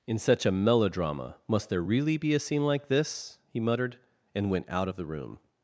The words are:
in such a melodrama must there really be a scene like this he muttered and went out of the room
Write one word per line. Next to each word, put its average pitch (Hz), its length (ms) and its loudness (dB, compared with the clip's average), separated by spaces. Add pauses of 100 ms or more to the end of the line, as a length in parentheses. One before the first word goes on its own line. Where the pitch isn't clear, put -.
in 117 100 -2
such 117 300 4
a 101 40 4
melodrama 92 840 2 (100)
must 110 220 0
there 90 140 0
really 135 360 0
be 151 160 -2
a 147 60 2
scene 147 260 -2
like 143 220 0
this - 540 -2 (120)
he 123 60 -4
muttered 120 400 -2 (360)
and 101 160 0
went 92 180 0
out 92 200 -2
of 92 100 -6
the 90 100 -8
room 71 320 -10 (240)